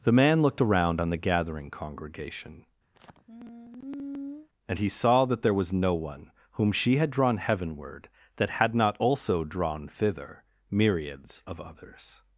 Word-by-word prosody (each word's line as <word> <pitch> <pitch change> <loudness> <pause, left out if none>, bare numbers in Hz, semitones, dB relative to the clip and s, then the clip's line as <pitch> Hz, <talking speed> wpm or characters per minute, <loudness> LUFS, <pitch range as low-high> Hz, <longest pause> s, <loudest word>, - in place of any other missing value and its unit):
The 115 - +3
man 145 +6 +6
looked 140 -2 +2
around 90 -8 +2
on 85 0 -1
the 85 - -2
gathering 80 -5 -2
congregation, 75 +1 -12 2.0
and - - -4
he 100 0 0
saw 120 +6 +4
that 125 -3 -2
there 105 - +3
was 95 -2 -1
no 95 -1 +1
one 75 -4 -8 0.2
whom 105 -1 +1
she 120 +6 +3
had 155 +1 +1
drawn 130 -4 +2
heavenward 90 - -5 0.3
that - - 0
had 115 +1 +1
not 105 -3 +2
also 120 -9 +1
drawn 75 -2 -5
thither 105 -7 -4 0.3
myriads 85 -10 -1
of - - -11
others. - - -18
95 Hz, 145 wpm, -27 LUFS, 80-115 Hz, 2.0 s, man